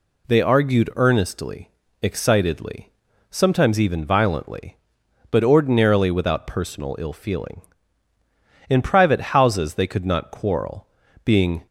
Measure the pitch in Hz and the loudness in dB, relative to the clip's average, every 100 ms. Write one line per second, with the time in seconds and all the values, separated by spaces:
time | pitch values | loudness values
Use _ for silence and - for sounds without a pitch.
0 | _ _ - 117 90 135 143 123 110 - | _ _ 0 0 4 2 2 0 0 0
1 | 127 120 90 - 65 50 - _ _ _ | 2 2 0 -6 -12 -12 -18 _ _ _
2 | 101 - - 107 87 78 - - - _ | -6 -2 2 2 0 -4 -10 -14 -18 _
3 | _ _ _ - 190 180 135 107 104 85 | _ _ _ -2 0 2 2 2 0 -2
4 | 76 98 107 76 - - - _ _ _ | -2 0 0 -2 -8 -14 -14 _ _ _
5 | _ _ _ 117 113 151 139 120 110 104 | _ _ _ 0 4 4 4 2 4 2
6 | 95 90 85 76 - - 87 - 69 - | 2 -2 -2 -4 -6 -8 -8 -8 -10 -8
7 | 78 - - 87 50 87 _ _ _ _ | -10 -10 -8 -6 -8 -16 _ _ _ _
8 | _ _ _ _ _ _ _ 131 - 190 | _ _ _ _ _ _ _ 0 2 4
9 | 185 - - 139 131 101 78 - 95 101 | 4 2 2 2 2 0 -4 -2 -2 -2
10 | 90 85 - - 107 80 50 101 _ _ | -2 -2 -4 -8 -4 -4 -6 -12 _ _
11 | _ _ - 104 90 82 - | _ _ 2 2 2 -2 -8